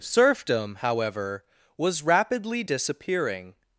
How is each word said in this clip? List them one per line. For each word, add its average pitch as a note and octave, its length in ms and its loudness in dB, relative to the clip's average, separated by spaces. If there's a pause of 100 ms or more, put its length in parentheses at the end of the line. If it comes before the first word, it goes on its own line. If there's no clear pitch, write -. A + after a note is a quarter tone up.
Serfdom, B2 720 2
however, G#2 680 -2 (320)
was E3 240 -2
rapidly A3 640 2
disappearing. C3 920 -4 (240)